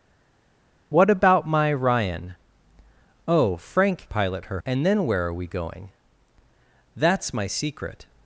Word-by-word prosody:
"What 185 +6 +6
about 185 -5 +5
my 155 -1 +2
Ryan?" 105 - -1 0.9
"Oh, 155 - +2
Frank 185 - -1
pilot 95 -3 -3
her? 95 -4 -7
And 130 +4 -2
then 200 -1 +2
where 90 -2 -1
are 85 - -5
we 90 +1 -8
going?" 90 +2 -9 1.1
"That's - - +1
my 100 - -4
secret. 135 +10 -6
120 Hz, 125 wpm, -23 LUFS, -, 1.1 s, What